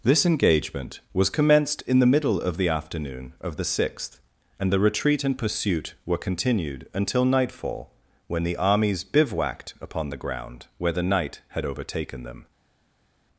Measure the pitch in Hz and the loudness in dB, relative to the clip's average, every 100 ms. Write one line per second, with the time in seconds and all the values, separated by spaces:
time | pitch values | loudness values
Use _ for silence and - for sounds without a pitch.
0 | 110 160 175 156 95 78 - 69 65 - | 4 4 4 4 4 4 0 -8 -8 -12
1 | _ 92 95 - 151 151 147 - - 127 | _ 0 0 2 4 4 4 -6 2 4
2 | 123 143 143 98 90 85 90 78 - 82 | 6 4 2 0 0 0 0 0 -4 -6
3 | 71 64 65 - 87 76 87 - 76 - | -6 -8 -12 -8 -8 -4 -4 0 -2 -2
4 | - - _ _ _ _ 95 95 104 - | -14 -14 _ _ _ _ 0 4 4 2
5 | 147 147 139 131 113 - 104 85 - - | 0 2 0 -2 -4 -2 -2 -2 -4 -12
6 | - 87 - 90 127 113 76 67 - 98 | -4 -2 -2 -2 0 0 -2 -6 -6 -4
7 | 98 127 127 131 131 - 67 55 - _ | 0 0 2 2 0 -4 -6 -6 -12 _
8 | _ _ _ 82 85 85 92 104 104 92 | _ _ _ -2 0 0 2 4 2 0
9 | - 147 143 87 71 - - - 73 80 | 0 2 2 0 -2 -4 -14 -14 -8 -6
10 | 73 69 69 64 58 62 - _ 85 85 | -6 -6 -6 -6 -8 -14 -20 _ -2 0
11 | 87 95 76 - _ - 73 69 69 82 | 2 0 0 -8 _ -6 -4 -6 -6 -6
12 | 78 64 62 60 - _ _ _ _ _ | -6 -8 -10 -14 -20 _ _ _ _ _
13 | _ _ _ | _ _ _